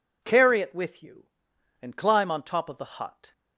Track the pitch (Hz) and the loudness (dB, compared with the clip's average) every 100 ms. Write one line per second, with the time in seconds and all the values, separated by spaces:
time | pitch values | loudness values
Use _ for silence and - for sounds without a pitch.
0 | _ _ - 240 254 226 175 175 175 - | _ _ 2 4 6 2 -2 -6 -8 -10
1 | 156 - _ _ _ _ _ _ 123 - | -20 -20 _ _ _ _ _ _ -16 -2
2 | 190 214 190 156 - 170 156 135 135 - | 2 2 2 -4 -4 -6 -6 -12 -14 -10
3 | 113 _ - _ _ | -12 _ -20 _ _